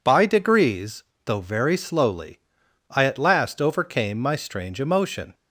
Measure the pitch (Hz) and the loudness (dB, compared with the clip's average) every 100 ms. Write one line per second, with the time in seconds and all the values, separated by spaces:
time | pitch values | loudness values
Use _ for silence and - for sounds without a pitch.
0 | - 139 208 214 196 220 147 98 104 - | 6 4 4 2 4 4 4 0 -8 -14
1 | _ _ - 104 90 107 135 185 - 165 | _ _ -4 -4 -2 -2 0 -2 -2 0
2 | 123 90 78 - _ _ _ _ _ - | 0 0 -12 -18 _ _ _ _ _ 0
3 | 135 135 160 175 120 - 147 170 170 139 | 0 2 2 2 0 -2 -2 -2 -4 -2
4 | 104 107 131 151 - - 92 92 143 185 | -2 -2 -4 -4 -6 -8 -8 -6 -2 -2
5 | 190 - 87 _ _ | -2 -6 -12 _ _